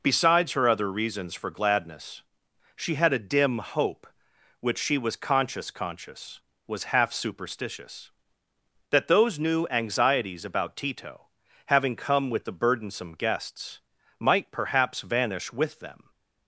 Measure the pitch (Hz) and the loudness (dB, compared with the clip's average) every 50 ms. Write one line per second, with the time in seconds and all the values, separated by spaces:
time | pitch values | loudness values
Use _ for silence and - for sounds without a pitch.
0 | - 139 123 - - 165 170 175 180 139 - 139 127 120 113 101 104 98 95 104 | 2 0 2 4 4 6 6 6 4 2 0 4 4 4 4 4 2 -2 0 -2
1 | 110 113 95 101 90 85 - - - 95 82 - 104 104 104 101 85 82 80 76 | -2 -2 -2 -4 -6 -8 -8 -8 -8 -8 -4 0 2 4 4 2 0 -4 -16 -14
2 | - - - - _ _ _ _ _ _ _ _ _ _ _ - - - 156 135 | -16 -16 -16 -18 _ _ _ _ _ _ _ _ _ _ _ -10 -6 -4 0 2
3 | 170 160 139 117 104 90 139 143 143 135 123 113 101 - - 156 139 98 82 _ | 2 2 2 0 -4 0 2 2 2 2 0 -4 -6 -4 -2 0 0 0 -2 _
4 | - - _ _ _ _ _ _ _ _ _ _ - 120 117 - - - 147 139 | -20 -20 _ _ _ _ _ _ _ _ _ _ -4 -2 -2 -2 -2 -2 -2 0
5 | 117 113 - _ - - 139 135 131 123 - 98 - - _ - 95 87 82 - | 0 -2 -4 _ -2 2 2 2 2 0 -4 -10 -10 -10 _ -6 -6 -6 -6 -8
6 | - - 69 - - - - - _ _ _ _ _ - 107 101 - - - 127 | -14 -16 -16 -16 -16 -18 -18 -20 _ _ _ _ _ -8 -8 -8 -4 2 4 4
7 | 120 - - - - 110 98 - 113 104 - - 127 113 - - 64 - - - | 4 2 0 -6 -4 -6 -6 -6 -12 -12 -8 -10 -8 -10 -8 -12 -14 -16 -18 -20
8 | - - _ _ _ _ _ _ _ _ _ _ _ _ _ _ _ _ - 139 | -20 -20 _ _ _ _ _ _ _ _ _ _ _ _ _ _ _ _ 2 2
9 | - - 165 202 226 240 175 147 156 160 165 165 170 - 131 120 117 107 101 127 | 4 6 6 6 6 4 2 -2 0 0 0 0 0 0 0 -2 -2 -2 2 4
10 | 120 131 143 131 107 98 90 82 95 98 - 98 90 85 _ - - 143 131 - | 4 4 4 2 0 -4 -8 -8 -10 -4 -2 -2 -2 -2 _ -8 -8 -8 -8 -8
11 | - 78 64 - - _ _ _ _ _ _ _ _ - 143 139 127 131 117 - | -12 -14 -16 -16 -20 _ _ _ _ _ _ _ _ 2 4 4 4 2 -2 -4
12 | - - 143 139 139 131 117 104 - - 95 80 120 120 127 117 107 101 - - | 0 2 2 2 2 0 -2 -2 -4 -4 -6 0 2 2 2 0 -2 -10 -10 -10
13 | 92 85 82 - 117 113 104 - - - _ - - - - - _ _ _ _ | -10 -12 -8 -4 -2 -2 -2 -2 -6 -12 _ -14 -16 -16 -16 -18 _ _ _ _
14 | _ _ _ _ 113 127 170 202 - _ - - 107 92 - 135 127 123 - - | _ _ _ _ 2 2 2 2 0 _ -6 -6 -4 0 2 2 2 2 -2 -12
15 | - 90 117 120 127 110 95 90 - - - 123 156 147 - _ 95 76 - - | -6 -2 0 0 0 0 -2 -6 -6 -8 -2 -2 -2 -2 -4 _ -14 -14 -14 -16
16 | - _ _ _ _ _ _ _ _ | -20 _ _ _ _ _ _ _ _